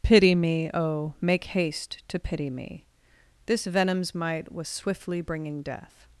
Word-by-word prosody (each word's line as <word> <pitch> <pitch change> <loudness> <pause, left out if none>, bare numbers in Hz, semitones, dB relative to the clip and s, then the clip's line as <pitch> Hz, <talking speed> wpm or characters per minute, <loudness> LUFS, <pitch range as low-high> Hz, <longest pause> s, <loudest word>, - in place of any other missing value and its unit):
Pity 195 -5 +9
me 165 -2 +2
oh, 155 -2 -1
make 180 0 +3
haste 170 -6 -2
to 180 - -4
pity 150 -5 -4
me! 130 -1 -10 0.6
This 230 0 +1
venom's 185 -2 +1
might 165 -2 -3
was 165 -3 -8
swiftly 180 -2 -3
bringing 155 -3 -6
death! 65 - -11
170 Hz, 145 wpm, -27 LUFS, 155-180 Hz, 0.6 s, Pity